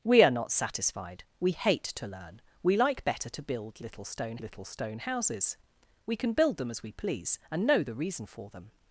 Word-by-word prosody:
We 235 +1 +10
are - - +8
not 120 -2 -3
satisfied; 90 -2 -1 0.2
we 180 +1 +3
hate 175 - +2
to - - -6
learn; 95 +2 -14 0.2
we 185 +3 +5
like 260 +3 +3
better 120 - -2
to 150 - -9
build 120 -7 -7
little 110 -3 -12
stone 115 +3 -6
little 105 -3 -12
stone 110 +3 -7
houses. 250 - 0 0.5
We 230 - -1
can 230 +1 -1
build 315 -2 +4
them 130 -3 -4
as 115 -2 -7
we 110 - -10
please, - - -3
and 175 +8 -1
know 295 - +5
the 120 -4 -8
reason 150 - -4
for 100 0 -14
them. 90 +4 -17
120 Hz, 210 wpm, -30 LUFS, -, 0.5 s, We